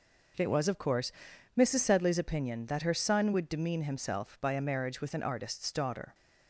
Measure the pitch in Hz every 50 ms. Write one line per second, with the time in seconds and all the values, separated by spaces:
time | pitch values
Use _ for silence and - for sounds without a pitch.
0 | _ _ _ _ _ _ _ - 180 104 110 147 151 190 190 - - 151 127 120
1 | 127 - - - - - - - - _ _ 233 254 - - 254 - - 202 185
2 | 175 180 175 170 165 - 165 151 139 123 117 117 117 113 143 147 156 170 165 -
3 | - - 208 208 208 208 202 190 170 - - 151 160 170 170 165 151 143 139 131
4 | - - 98 101 107 - - - - 135 135 139 139 147 135 131 131 127 127 -
5 | 147 143 - - - - 131 117 123 - - - - - - - 139 127 117 -
6 | - - - _ _ _ _ _ _